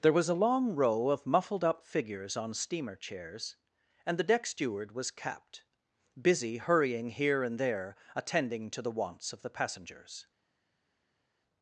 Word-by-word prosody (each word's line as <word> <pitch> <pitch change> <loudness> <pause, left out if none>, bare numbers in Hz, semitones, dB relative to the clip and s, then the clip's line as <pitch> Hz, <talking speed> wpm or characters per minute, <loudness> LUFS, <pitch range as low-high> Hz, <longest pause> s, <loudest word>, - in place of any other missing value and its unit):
There 155 0 +8
was 175 +1 +4
a 175 +2 +2
long 245 0 +4
row 120 -3 +3
of 140 -1 +1
muffled 185 +7 +3
up 165 0 +2
figures 100 - -3
on 110 -1 -4
steamer 135 - -3
chairs, 95 - -9 0.5
and 170 0 -1
the 185 - +3
deck 230 +6 +4
steward 105 -3 -3
was 130 +1 -3
capped - - -9 0.6
busy 125 -8 +3
hurrying 125 -6 +3
here 140 0 +2
and 115 -2 -3
there 100 -7 -1 0.2
attending 115 -3 -1
to - - -5
the 120 - -3
wants 115 -1 -4
of - - -16
the - - -6
passengers. - - -6
130 Hz, 155 wpm, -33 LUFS, 115-170 Hz, 0.6 s, There